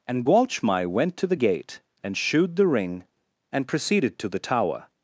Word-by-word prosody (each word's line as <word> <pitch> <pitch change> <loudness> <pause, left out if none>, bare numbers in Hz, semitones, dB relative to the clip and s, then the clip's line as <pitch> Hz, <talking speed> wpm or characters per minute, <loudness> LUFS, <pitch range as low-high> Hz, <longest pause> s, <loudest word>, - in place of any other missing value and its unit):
And 125 0 -3
Gwalchmai 135 - +3
went 170 - -1
to 190 - -1
the 185 - +1
gate, 185 - -1 0.2
and 95 0 -6
shewed 170 +3 +2
the 200 -1 +5
ring, 90 - -1 0.5
and 135 -1 -2
proceeded 195 +8 0
to - - -5
the - - -6
tower. - - -2
150 Hz, 180 wpm, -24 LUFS, -, 0.5 s, the